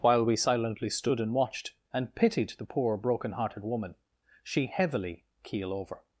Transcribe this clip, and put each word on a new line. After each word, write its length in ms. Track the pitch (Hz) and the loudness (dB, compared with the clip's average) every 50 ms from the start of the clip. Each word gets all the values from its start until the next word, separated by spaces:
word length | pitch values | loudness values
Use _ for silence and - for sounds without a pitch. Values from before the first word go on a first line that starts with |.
While 240 | - 123 120 120 117 | 6 6 6 6 6
we 100 | 117 113 | 4 4
silently 540 | - - 135 123 120 113 113 110 - 117 110 | 4 4 2 2 2 0 -2 -2 -4 -4 -4
stood 300 | - - - 120 135 117 | -4 -2 0 0 2 2
and 120 | 113 110 | 0 0
watched 420 | 117 131 127 - - - - - _ _ _ _ - | 2 0 0 0 -2 -10 -12 -12 _ _ _ _ -4
and 220 | 127 131 - _ | -4 -4 -4 _
pitied 380 | - 226 226 - - 113 - - | 2 2 4 4 2 -2 -2 -4
the 80 | - 107 | -12 -12
poor 320 | - - 143 127 113 107 | -6 -2 -2 0 0 0
broken 360 | 101 104 123 120 113 - 120 110 | 0 0 0 0 0 -2 -6 -4
hearted 300 | 120 113 107 - 104 98 | -2 -4 -4 -4 -6 -6
woman, 320 | 110 120 113 104 90 - _ _ _ _ _ _ _ - _ _ | -4 -4 -4 -4 -8 -10 _ _ _ _ _ _ _ -20 _ _
she 220 | - - 160 135 | -4 -2 -2 -2
heavily 600 | 120 - - 185 165 139 110 92 87 85 - _ _ _ _ - | -2 0 0 0 0 0 -2 -4 -4 -6 -10 _ _ _ _ -12
keel 280 | - - 104 95 92 | -6 -4 -4 -4 -2
over. 320 | 95 98 95 - 92 - _ _ _ _ | -4 -6 -6 -8 -12 -14 _ _ _ _